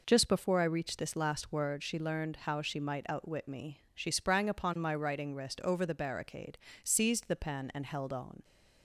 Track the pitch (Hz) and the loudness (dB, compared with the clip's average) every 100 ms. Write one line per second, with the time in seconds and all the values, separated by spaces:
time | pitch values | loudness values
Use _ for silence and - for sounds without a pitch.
0 | - 233 - 190 - 180 170 165 165 - | 8 6 8 2 4 4 4 2 -2 -4
1 | 160 160 156 151 - 151 147 143 - 165 | -4 0 0 0 -2 -2 -2 -2 -4 -2
2 | 160 160 156 156 - 147 147 156 143 143 | -2 0 -2 -4 -2 -2 -2 -2 -2 -2
3 | - 151 - 151 - 135 147 143 _ - | -2 -4 -4 -6 -6 -8 -10 -12 _ -8
4 | 170 - - 190 208 202 180 170 160 151 | -2 0 2 2 2 0 -2 0 0 0
5 | 147 143 143 139 135 - 185 180 175 151 | -2 -2 -4 -6 -8 -2 0 2 0 0
6 | 143 107 - - - - - - - - | -2 -2 -6 -10 -12 -14 -20 -10 2 4
7 | 226 233 - 170 160 139 135 143 135 147 | 6 4 0 0 0 -4 -4 -6 -4 -4
8 | 135 131 127 - - _ - _ | -2 -4 -6 -14 -20 _ -20 _